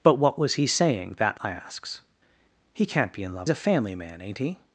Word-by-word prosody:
"But 160 - +9
what 145 +2 +3
was 145 -3 +2
he 145 - +2
saying 120 - +2
that?" - - +1
I - - -4
asks. - - -10 0.7
"He 210 - +1
can't 145 - +1
be 100 -1 -9
in 90 -1 -8
love 90 - -5
a 165 - +4
family 140 - +1
man, 85 -1 -12
ain't 100 +1 -10
he?" 150 +8 -4
130 Hz, 230 wpm, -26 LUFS, -, 0.7 s, But